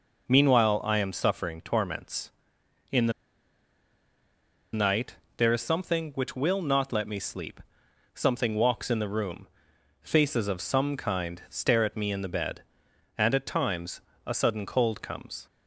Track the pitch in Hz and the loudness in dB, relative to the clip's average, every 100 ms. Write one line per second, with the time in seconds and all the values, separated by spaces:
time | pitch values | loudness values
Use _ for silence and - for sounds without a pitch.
0 | _ _ - 135 143 123 110 107 107 107 | _ _ 4 6 8 6 6 2 2 0
1 | 98 - 110 - 90 80 - 113 95 85 | 0 0 0 0 -6 -6 -2 0 0 -4
2 | - - - _ _ _ _ _ _ 131 | -8 -12 -12 _ _ _ _ _ _ 0
3 | 117 - _ _ _ _ _ _ _ _ | 0 -2 _ _ _ _ _ _ _ _
4 | _ _ _ _ _ _ _ 110 101 101 | _ _ _ _ _ _ _ 0 2 2
5 | 123 - _ - 117 117 - 165 180 165 | -2 -12 _ 0 2 2 0 -2 0 -4
6 | 160 139 127 127 151 196 160 139 135 110 | -4 -4 -4 -2 -2 0 0 0 0 -4
7 | 101 101 - 95 82 - - _ _ _ | -2 -6 -6 -8 -10 -12 -20 _ _ _
8 | _ - 139 123 117 107 120 123 - 117 | _ 0 0 2 -2 2 0 0 -2 -2
9 | 104 107 101 80 - _ _ _ _ _ | 0 -2 -4 -8 -14 _ _ _ _ _
10 | - 156 147 123 101 92 - 135 143 143 | 0 2 2 0 -2 -4 0 0 0 -2
11 | - 92 87 85 - - - 117 107 110 | -2 -2 -4 -8 -12 -4 2 2 2 -2
12 | 104 101 95 87 80 - - _ _ _ | -4 -4 -4 -4 -4 -6 -16 _ _ _
13 | _ - 110 135 - 170 127 87 87 - | _ 0 2 2 -2 -2 -2 -2 -6 -12
14 | _ _ - 123 123 107 98 - 117 107 | _ _ -8 0 0 0 -2 0 0 -2
15 | - 87 - - - _ | -8 -10 -10 -16 -18 _